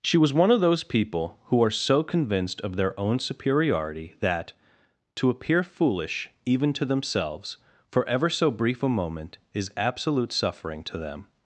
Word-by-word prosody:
She 170 - +4
was 155 -3 +5
one 175 +8 +6
of 240 - +6
those 170 -2 +4
people 85 -8 -2
who 120 -2 +4
are 115 - +4
so 135 +7 +3
convinced 100 - -1
of 100 -3 -6
their 95 0 -1
own 105 +5 0
superiority 105 - -1
that, 90 -4 -1 0.6
to 130 - +2
appear 160 +8 +1
foolish, 175 - -1 0.2
even 130 +4 +2
to 145 +1 -2
themselves, 135 - -2 0.3
for 125 - +1
ever 130 +8 +2
so 165 -1 +3
brief 120 0 -1
a 135 - +2
moment, 80 -7 -4 0.2
is 100 -1 -4
absolute 125 +1 0
suffering 80 -1 -3
to - - -7
them. 75 -3 -9
125 Hz, 170 wpm, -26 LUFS, 95-145 Hz, 0.6 s, one